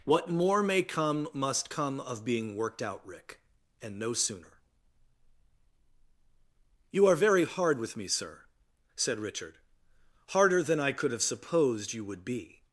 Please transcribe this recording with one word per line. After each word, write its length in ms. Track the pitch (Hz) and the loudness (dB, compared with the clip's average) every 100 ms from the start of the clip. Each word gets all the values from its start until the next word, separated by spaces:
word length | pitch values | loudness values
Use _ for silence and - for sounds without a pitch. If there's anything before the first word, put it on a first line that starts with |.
What 260 | - 156 - | 2 0 2
more 340 | 170 185 202 | 0 2 2
may 180 | 202 190 | 2 0
come 460 | 185 - 151 151 151 | 0 0 0 0 -4
must 360 | 135 135 127 - | -2 -2 -2 -4
come 320 | - 143 135 | -4 -4 -4
of 240 | 131 117 | -8 -8
being 320 | 110 117 110 | -2 -2 -2
worked 260 | 101 113 - | -4 -4 -4
out, 240 | 113 95 | -8 -8
Rick, 360 | 98 82 - - _ _ _ _ | -14 -18 -18 -20 _ _ _ _
and 180 | 113 101 | -12 -6
no 140 | 113 | -4
sooner." 480 | 120 - 95 80 - _ _ _ _ _ _ _ _ _ _ _ _ _ _ _ _ _ _ _ _ _ _ _ | -2 -4 -6 -16 -20 _ _ _ _ _ _ _ _ _ _ _ _ _ _ _ _ _ _ _ _ _ _ _
"You 160 | 185 196 | 4 6
are 80 | |
very 300 | 170 214 190 | 6 6 4
hard 340 | 151 - 170 139 | 2 2 2 2
with 180 | 110 113 | -2 -6
me, 100 | 92 | -4
sir," 380 | - 87 78 - _ _ _ _ | -4 -4 -14 -20 _ _ _ _
said 240 | - - 107 | -4 -4 -2
Richard. 400 | 104 - 82 - _ _ _ _ _ _ - | -6 -8 -14 -18 _ _ _ _ _ _ -2
"Harder 340 | 190 196 180 | 4 6 4
than 160 | 147 156 | 2 0
I 140 | 139 | 0
could 180 | 131 139 | 0 -2
have 120 | 117 | 0
supposed 720 | - 117 - 170 139 110 104 | -2 -4 0 2 4 2 -6
you 120 | 113 | -8
would 180 | 101 95 | -8 -10
be." 400 | 90 123 85 - _ | -8 -8 -8 -20 _